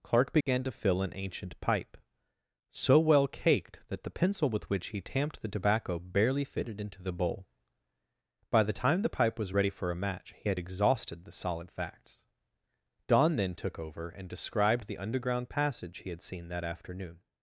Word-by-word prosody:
Clark 125 +3 +3
began 130 -5 +3
to 130 - -2
fill 95 -5 +1
an 95 - -2
ancient 95 -1 -7
pipe, - - 0 0.7
so 135 +4 +6
well 150 -3 +6
caked - - +1
that - - -6
the - - -5
pencil 180 -5 +1
with 105 -3 -3
which 95 -3 -1
he 105 -3 -5
tamped 145 +7 -2
the - - -4
tobacco 105 -3 +1
barely 105 +11 +2
fitted 115 -5 -5
into 100 -3 -8
the 95 -1 -3
bowl. 90 +2 -2 1.0
By 110 - +6
the 105 +1 -1
time 145 - +2
the 235 - +2
pipe 115 - +2
was 100 -4 -3
ready 100 0 +3
for 90 -2 -3
a - - -3
match 95 0 -5
he 105 - -2
had 95 -3 +1
exhausted 95 0 0
the - - -16
solid 85 -1 -3
facts. - - -9 0.8
Don 160 +2 +6
then 95 -3 0
took - - -6
over 80 +1 -7
and 95 +1 -12
described 105 +3 +1
the - - -6
underground 125 +4 -2
passage 140 - -2
he 95 - -9
had 85 0 -8
seen 85 -2 -6
that 85 0 -5
afternoon. 85 +1 -8
100 Hz, 185 wpm, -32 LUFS, 90-125 Hz, 1.0 s, so